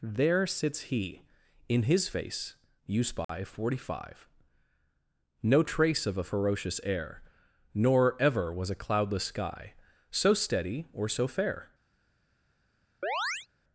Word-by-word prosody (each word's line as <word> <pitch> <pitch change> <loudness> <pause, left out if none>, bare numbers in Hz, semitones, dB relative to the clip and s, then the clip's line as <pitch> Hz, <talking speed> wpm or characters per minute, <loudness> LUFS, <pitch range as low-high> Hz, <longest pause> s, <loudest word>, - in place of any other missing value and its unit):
There 155 - +3
sits 155 -5 -2
he: 100 -9 -4 0.4
in 120 0 +3
his 180 - +4
face - - -5 0.3
you 110 +5 +1
spy 95 -4 -4
forty 115 +6 -4
five - - -11 1.1
No 135 +8 +7
trace 160 -3 +2
of 100 -2 -1
a 95 - -2
ferocious 100 -1 -1
air; 95 -5 -4 0.5
Nor 125 +3 +5
ever 115 - +3
was 90 +2 -4
a 100 - -3
cloudless 105 -1 0
sky - - -6 0.4
So 200 +3 +5
steady 160 - -1
or 105 +1 -3
so 120 +3 +1
fair. 130 - -3
115 Hz, 120 wpm, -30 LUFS, 100-145 Hz, 1.1 s, No